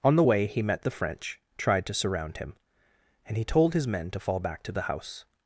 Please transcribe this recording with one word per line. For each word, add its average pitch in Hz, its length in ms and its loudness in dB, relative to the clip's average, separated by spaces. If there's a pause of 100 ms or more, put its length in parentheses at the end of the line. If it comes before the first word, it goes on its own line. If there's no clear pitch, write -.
On 139 120 6
the 170 80 6
way 107 240 6
he 113 160 -2
met 104 220 -2
the 131 80 0
French, - 500 -6 (160)
tried 95 280 2
to 104 80 -6
surround 87 440 -2
him; - 180 -8 (680)
and 107 100 -6
he 113 80 -2
told 165 300 4
his 147 140 0
men 90 240 -4
to 95 80 -6
fall 95 220 -2
back 87 240 -6
to - 80 -8
the 95 120 -4
house. - 420 -8 (200)